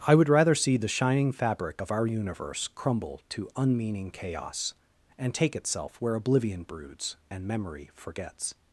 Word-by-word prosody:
I 150 - +11
would 160 -1 +7
rather 155 +2 +8
see 135 -3 +4
the 110 -2 -2
shining 130 +5 +3
fabric 115 -5 -2
of 100 - -6
our 110 +2 +1
universe 105 -6 -4
crumble - - -3
to - - -6
unmeaning 110 -8 0
chaos, 85 -5 -5 0.4
and 125 -2 -3
take 160 -2 +2
itself - - -3
where 115 -1 0
oblivion 110 -6 +1
broods 75 -4 -8
and 95 -1 -9
memory 90 -10 -6
forgets. - - -7
110 Hz, 160 wpm, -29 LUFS, 95-130 Hz, 0.4 s, I